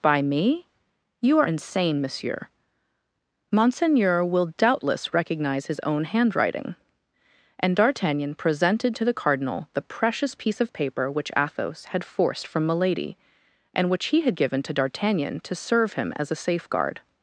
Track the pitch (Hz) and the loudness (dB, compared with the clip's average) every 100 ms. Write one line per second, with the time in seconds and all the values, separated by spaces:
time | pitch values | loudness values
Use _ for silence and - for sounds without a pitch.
0 | 156 147 143 143 208 330 _ _ _ _ | 4 4 2 2 2 0 _ _ _ _
1 | _ _ 240 311 285 160 - 190 175 143 | _ _ 2 4 4 0 -4 -2 0 0
2 | 135 - 120 - - _ _ _ _ _ | -2 -6 -6 -6 -10 _ _ _ _ _
3 | _ _ _ _ _ 208 240 - 330 285 | _ _ _ _ _ 2 2 2 2 4
4 | 190 175 175 180 175 - 226 262 143 - | 4 2 2 2 0 2 2 2 0 -2
5 | - 170 160 160 147 135 - 151 - - | 0 -2 -2 -2 -2 -2 -4 -4 -2 -2
6 | 156 214 240 - 104 - - - _ _ | 0 2 2 2 0 -2 -8 -12 _ _
7 | _ _ _ _ _ - 185 180 226 277 | _ _ _ _ _ -4 0 4 2 2
8 | 175 147 143 156 165 147 175 220 247 226 | 0 0 -4 -2 -2 2 2 2 0 0
9 | 233 - 151 139 135 90 - - - - | -2 0 0 0 0 -4 -4 -6 -6 -2
10 | 233 - 277 - 220 - 233 - 143 - | -2 0 -4 -2 -4 0 -4 -2 -4 -2
11 | 131 147 - - 147 - 95 - - 185 | -2 -2 -2 0 0 -2 -6 -6 -6 -6
12 | - - 170 - - 165 160 165 185 175 | -4 0 0 0 -4 -2 0 2 0 0
13 | 73 - _ _ _ _ _ - 180 180 | -6 -12 _ _ _ _ _ 0 2 0
14 | - 311 294 175 139 135 139 147 139 - | 2 2 2 0 0 0 -2 -2 -2 -2
15 | 208 196 143 165 - 180 - 233 220 - | 0 0 -2 -6 -8 -10 0 0 2 -2
16 | 92 - 147 160 - 170 - 85 69 - | -6 -4 -4 -4 -2 -4 -2 -2 -2 -6
17 | _ _ | _ _